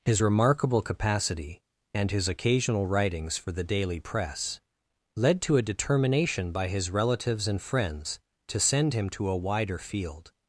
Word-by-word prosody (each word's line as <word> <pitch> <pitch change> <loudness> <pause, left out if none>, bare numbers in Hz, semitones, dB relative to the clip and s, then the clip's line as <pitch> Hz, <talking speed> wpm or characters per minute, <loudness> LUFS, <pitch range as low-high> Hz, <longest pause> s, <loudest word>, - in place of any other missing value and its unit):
His 110 -2 +3
remarkable 115 +3 +4
capacity, 95 -8 -2 0.3
and 100 -2 0
his 95 -2 0
occasional 120 -1 +1
writings 90 -5 0
for 95 - -6
the 90 0 -5
daily 95 -4 -2
press, - - -4 0.5
led 170 +11 +3
to 150 -5 +4
a - - +4
determination 130 - +1
by 95 +1 -2
his 95 -2 -2
relatives 110 +1 0
and 100 -2 -1
friends 85 - -3 0.3
to - - -3
send 145 +2 +4
him 105 -4 -2
to 95 +2 -4
a 95 - 0
wider 95 0 -2
field. 85 -5 -8
100 Hz, 155 wpm, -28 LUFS, 90-120 Hz, 0.5 s, remarkable